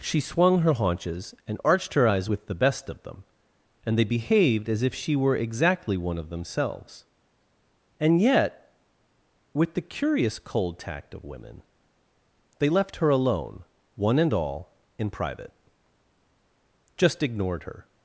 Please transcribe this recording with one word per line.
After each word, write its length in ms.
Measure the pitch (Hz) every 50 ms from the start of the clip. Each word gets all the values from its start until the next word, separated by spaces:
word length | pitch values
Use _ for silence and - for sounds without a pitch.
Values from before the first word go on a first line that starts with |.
She 180 | - - - 156
swung 420 | - - - 165 175 185 185 180
her 120 | 160 165 143
haunches 640 | 110 110 90 87 - - 90 82 90 92 - - _ _
and 160 | - 107 - -
arched 300 | 147 175 185 - - -
her 140 | 151 127
eyes 260 | 113 101 95 92 101
with 180 | 107 - _
the 80 | - 98
best 360 | 85 127 139 131 - - -
of 120 | - -
them. 220 | _ - 85 95 - _ _ _ _ _ _ _ _ _ _ _ _
And 140 | 113 110 110
they 60 | 113
behaved 640 | 101 120 117 113 - 220 214 185 135 113 107 107 110
as 140 | 110 107
if 120 | 123 127 -
she 220 | - - - 151
were 200 | 139 135 135 131
exactly 600 | - 117 113 113 117 156 175 185 - - - 98
one 220 | 90 85 87 85 85
of 100 | 80 78
themselves. 760 | 85 85 87 - - 151 143 110 - - - - - - _ _ _ _ _ _ _ _ _ _ _ _ _ _ _ _ _ _ _ _
And 220 | 151 160 170 170
yet, 540 | 202 254 - 165 107 - - - _ _ _ _ _ _ _ _ _ _ _ _ _ _ _ _ _ _ _
with 200 | 143 165 165 -
the 60 | 151
curious 580 | - _ - - 285 302 302 247 131 107 - -
cold 400 | _ - - 117 95 87 85 -
tact 360 | - 87 78 71 - _ -
of 100 | 80 73
women, 380 | 71 69 62 53 55 53 50 - _ _ _ _ _ _ _ _ _ _ _ _ _ _ _ _ _ _ _
they 100 | 147 147
left 280 | 165 190 196 - -
her 120 | - 170 151
alone, 560 | 139 131 131 127 107 82 67 53 50 - - _ _ _ _ _ _
one 240 | - 101 107 123 147
and 160 | 170 160 113
all, 420 | 90 78 71 69 76 87 _ _ _ _ _ _ -
in 100 | 107 104
private: 460 | - - 92 73 64 - - - _ _ _ _ _ _ _ _ _ _ _ _ _ _ _ _ _ _ _ _ _ _ _ _ _ _ _ _ _ -
just 240 | 180 170 - -
ignored 400 | 156 127 117 104 95 92 87 82
her. 260 | - - - - - _ _ _